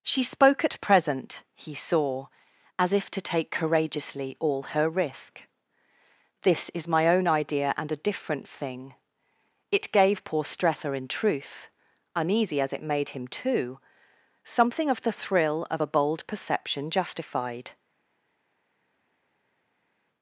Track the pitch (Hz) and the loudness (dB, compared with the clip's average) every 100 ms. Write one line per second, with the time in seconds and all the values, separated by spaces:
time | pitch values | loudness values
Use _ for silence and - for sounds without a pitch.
0 | - - 247 - 277 277 311 - - 196 | 2 2 2 6 6 6 -2 -2 4 4
1 | 156 135 117 - _ _ - 139 - 165 | 4 -4 -6 -12 _ _ -8 -4 0 0
2 | 143 131 135 _ _ _ _ - 180 196 | 0 -4 -10 _ _ _ _ -2 2 2
3 | - - - 170 156 - 160 160 160 151 | 0 -6 -2 -2 -2 -4 2 2 2 -2
4 | - 139 135 - 156 139 135 151 160 170 | -4 -4 -8 -2 -2 -2 -2 0 0 0
5 | 151 - - - - _ _ _ _ _ | -4 -6 -10 -12 -20 _ _ _ _ _
6 | _ _ _ _ 190 170 - 175 170 160 | _ _ _ _ 0 2 -2 -6 0 2
7 | 165 180 185 156 151 143 139 - 151 151 | 4 4 2 0 0 -2 0 -2 -4 -2
8 | 202 - - 139 - - 135 127 131 - | -2 -4 -4 -6 -6 -10 -10 -10 -14 -20
9 | _ _ _ _ _ _ _ 202 - 208 | _ _ _ _ _ _ _ -4 2 4
10 | 196 202 - 156 147 - 175 147 151 139 | 4 2 -2 -2 -2 0 0 0 -4 -4
11 | 131 - 214 143 - - - _ _ _ | -4 -2 0 0 -6 -18 -20 _ _ _
12 | _ 170 160 220 208 143 139 - 156 147 | _ -2 0 2 2 0 -2 -4 -2 -2
13 | 143 139 127 - 254 233 123 135 _ _ | -2 -6 -8 -4 0 0 -2 -8 _ _
14 | _ _ _ _ - - 240 - 311 240 | _ _ _ _ -4 2 2 2 0 0
15 | 233 - - 185 156 156 - 156 151 151 | -2 -4 0 2 4 0 -4 -2 0 2
16 | 147 160 - 214 - 147 - 143 151 190 | 2 -2 -6 -8 -2 -4 -2 -6 -2 -2
17 | 175 - - 139 123 120 - - _ _ | -2 -6 -4 -6 -4 -8 -12 -18 _ _
18 | _ _ _ _ _ _ _ _ _ _ | _ _ _ _ _ _ _ _ _ _
19 | _ _ _ _ _ _ _ _ _ _ | _ _ _ _ _ _ _ _ _ _
20 | _ _ | _ _